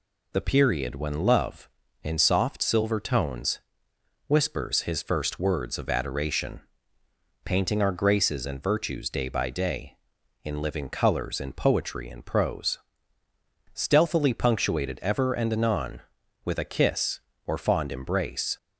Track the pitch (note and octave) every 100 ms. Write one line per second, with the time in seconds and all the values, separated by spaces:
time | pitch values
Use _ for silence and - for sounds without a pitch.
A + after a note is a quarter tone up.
0 | _ _ _ - - C3+ C#3 D#2+ B1+ C#2
1 | D2+ D2 F#2+ A#2+ A#1 - - _ _ _
2 | - D#2+ - F2+ B2+ - - A2+ G#2+ A2
3 | - A#2+ D2+ A#1+ A#1+ - _ _ _ _
4 | _ _ _ D3+ - D#2 A1 - - D#2+
5 | - E2 C#2+ - F#2+ E2+ A#1+ - C2+ B1+
6 | C2 C2+ D2+ - B1 G#1+ _ _ _ _
7 | _ _ _ _ - F#2 F#2 G#2+ G2 F2+
8 | G2+ G#2 - C#2+ C2 C#2 F#2 G#2+ - A#1+
9 | A1 D2 C2 C2 C2 C2 F#2 B1+ - _
10 | _ _ _ _ D2+ D2 D2+ D#2 C#2 -
11 | A2+ D#2 A1+ - C2+ - C#3 A#2 - -
12 | A#1+ A#1+ - G#2+ E2 G1+ - - _ _
13 | _ _ _ _ _ _ - - - C#3+
14 | E3 E3 C#3+ - B2 A2+ - D#2+ C2+ B1+
15 | F2+ G#2+ C3 A#2+ A2+ A2 A2+ F#2 B1 A#1
16 | - _ _ _ - D2+ D2+ - C3+ -
17 | - - _ _ - D#2+ - F2+ D2 C2+
18 | C2+ F#2+ D#2+ - - - _